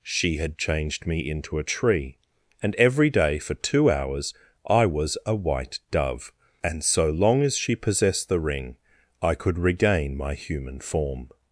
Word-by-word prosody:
She 85 -3 0
had 80 0 -5
changed 75 -2 -2
me 80 -2 -3
into 75 0 -5
a - - -3
tree, 65 -2 0 0.4
and 105 - -2
every 145 +5 +6
day 75 - +2
for - - -5
two 145 +1 +3
hours 70 -1 -2 0.3
I 115 +1 +5
was 75 -4 -1
a 110 +1 0
white 75 -10 -3
dove, - - -2 0.3
and 80 -3 -3
so 80 - +4
long 105 - +4
as 140 -2 +2
she 120 - 0
possessed 100 -3 +1
the 90 -2 +2
ring 70 -5 -5 0.4
I - - +2
could 90 -2 -2
regain 90 -6 +2
my 70 +1 -5
human 65 -3 -8
form." 70 -6 -4
80 Hz, 165 wpm, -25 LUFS, 70-100 Hz, 0.4 s, every